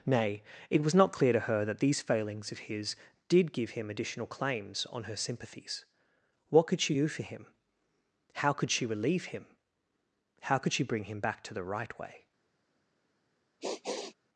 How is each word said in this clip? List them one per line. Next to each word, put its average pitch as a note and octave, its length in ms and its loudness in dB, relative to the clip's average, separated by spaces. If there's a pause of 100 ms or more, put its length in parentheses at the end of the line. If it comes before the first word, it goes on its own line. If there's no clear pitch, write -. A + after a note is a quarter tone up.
Nay, A2 380 2 (260)
it D#3 120 4
was D3+ 140 2
not F#3+ 160 8
clear B2+ 220 4
to A2 80 4
her G#2+ 240 0
that G#2 140 -4
these C#3 220 2
failings G#2+ 500 -2
of A2 80 -10
his G#2 360 -6 (340)
did F3 240 4
give A#2 180 -2
him G#2+ 180 -6
additional G#2+ 380 -6
claims G#2+ 600 -4
on A#2+ 160 -8
her G#2+ 120 -8
sympathies. - 680 -8 (640)
What D#3+ 180 8
could - 140 0
she D#3 140 0
do C#3+ 140 2
for C3+ 140 -6
him? A2 240 -12 (880)
how C#3+ 180 2
could C#3 180 -2
she - 160 0
relieve A2+ 400 0
him? G2 200 -12 (960)
how C3+ 140 4
could D#3+ 160 2
she - 100 0
bring A#2 220 -2
him G#2 160 -8
back G#2+ 240 -2
to - 80 -10
the G#2 100 -6
right G#2 360 -6
way? - 280 -14 (2000)